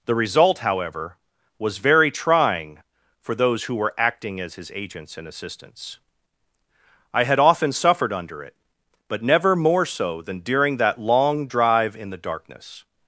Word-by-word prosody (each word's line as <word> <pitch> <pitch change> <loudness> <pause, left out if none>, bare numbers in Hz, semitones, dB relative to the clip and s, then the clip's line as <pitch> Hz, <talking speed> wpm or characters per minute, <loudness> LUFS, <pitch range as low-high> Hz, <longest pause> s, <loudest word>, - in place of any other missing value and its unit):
The 120 - -1
result, 155 - +3
however, 90 -4 -5 0.4
was 110 -2 -4
very 150 +6 +5
trying 105 - 0 0.4
for - - -6
those 125 -3 0
who 125 - -6
were 110 -1 -3
acting 115 -4 -2
as 90 -2 -9
his 90 -4 -15
agents 90 -6 -12
and 80 - -13
assistants. 80 - -14 1.1
I 125 - +3
had 135 +2 +1
often 155 0 +4
suffered 175 +1 +1
under 90 -4 -9
it, - - -18 0.5
but 105 - -6
never 170 +10 +3
more 170 +2 +2
so 85 - -6
than 95 +2 -10
during 135 +7 0
that 120 - 0
long 135 +6 +1
drive 115 -4 +1
in 105 -3 -13
the 95 - -10
darkness. - - -12
120 Hz, 155 wpm, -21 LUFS, 95-145 Hz, 1.1 s, very